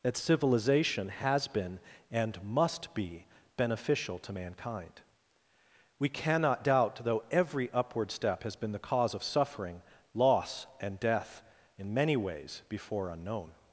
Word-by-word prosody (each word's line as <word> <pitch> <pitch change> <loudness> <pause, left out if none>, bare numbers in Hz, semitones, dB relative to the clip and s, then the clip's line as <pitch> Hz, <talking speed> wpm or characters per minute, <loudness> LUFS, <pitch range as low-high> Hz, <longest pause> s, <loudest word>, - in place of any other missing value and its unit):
That 125 - 0
civilization 140 - +4
has 135 +7 +1
been 95 -8 -4 0.3
and 110 -5 -2
must 165 +10 +1
be 90 -4 -6 0.3
beneficial 120 -4 0
to 100 - -10
mankind 90 +1 -9 1.0
we 145 +1 +2
cannot 155 +2 +2
doubt, 135 -4 +4
though 115 -2 +1
every 145 -7 +2
upward 125 -4 -1
step - - -1
has - - -5
been 110 - -5
the 105 - -5
cause 120 -2 +1
of - - -7
suffering, 120 -10 -1 0.3
loss, - - +4
and 100 -1 -6
death 115 +1 -1 0.3
in 100 +2 -8
many 145 +4 +4
ways 95 -8 -4
before 105 -2 -5
unknown. 85 +1 -7
115 Hz, 135 wpm, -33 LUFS, 100-140 Hz, 1.0 s, civilization